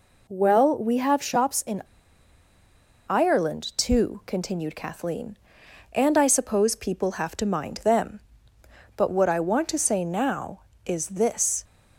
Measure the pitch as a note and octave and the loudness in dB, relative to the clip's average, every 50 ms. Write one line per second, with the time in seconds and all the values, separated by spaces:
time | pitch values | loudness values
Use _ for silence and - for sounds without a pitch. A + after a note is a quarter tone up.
0 | _ _ _ _ _ _ G3+ F#3 G3+ G3 G3+ G#3+ C4 D4+ D4+ - A3 A3+ A#3+ B3 | _ _ _ _ _ _ -2 2 4 6 6 6 6 4 2 0 0 0 0 2
1 | B3+ C#4 C#4+ C#4+ - - - B3 B3+ C#4 - - - - G#3 F#3 - _ _ _ | 2 2 2 2 0 0 0 0 0 2 0 -4 -4 -4 -8 -8 -8 _ _ _
2 | _ _ _ _ _ _ _ _ _ _ _ _ _ _ _ _ _ _ _ _ | _ _ _ _ _ _ _ _ _ _ _ _ _ _ _ _ _ _ _ _
3 | _ - F#3+ A#3 E4 F4+ E4 G#3+ E3 D#3 D3+ D#3 - - _ - - - B3 A#3+ | _ -2 0 2 4 4 4 2 2 0 -4 -6 -10 -8 _ -4 0 2 4 2
4 | G3 - - G3+ _ - - F#3 F3+ - F#3+ F3 D#3+ D#3 - - - - F3+ - | 2 0 -2 -12 _ -6 -6 -6 -4 -4 -6 -4 -4 -6 -8 -8 -12 -12 -10 -8
5 | - E3+ D#3 - - - G#3 _ _ _ _ - - - - - - _ - - | -6 -6 -6 -6 -8 -12 -14 _ _ _ _ -20 -20 -20 -20 -20 -20 _ -2 0
6 | C4 D4+ D4+ D4+ C#4+ C4+ - - B3 - A3 G3+ G#3 A3+ - - - G3+ F#3 - | 2 4 4 4 4 4 2 0 0 0 0 2 2 2 0 -4 -4 -6 -4 -2
7 | G3 F#3+ - - D#3+ E3 - - A3 G#3 F#3 D#3 C#3+ - - - - G#3+ A#3 G#3+ | -2 -4 -2 -4 -6 -6 -4 -4 -2 -2 -2 -2 -4 -6 -10 0 2 2 2 2
8 | - - G#3 G#3 _ _ - _ _ _ _ _ _ _ - - - _ _ - | 0 -4 -10 -20 _ _ -20 _ _ _ _ _ _ _ -20 -20 -20 _ _ -2
9 | G#3 - F#3 F#3+ F#3+ F3+ E3+ E3+ E3 F3 G#3+ C#4 E4 - - D4 - - A3 F#3+ | -2 0 4 2 2 2 2 0 0 0 0 0 0 -2 -4 -2 -2 0 0 -2
10 | F3 E3+ F3 G3 C4 C4+ F#3+ D3 - - G3 - - _ _ _ _ - F3 E3 | -2 -2 -2 -2 -2 -2 -2 -4 -8 -12 -14 -16 -20 _ _ _ _ -6 -4 -4
11 | D#3+ - G3 F3+ A3+ A#3 - - - - - - - _ _ _ _ _ _ | -6 -8 -2 0 0 0 0 -2 -2 -2 -2 -4 -8 _ _ _ _ _ _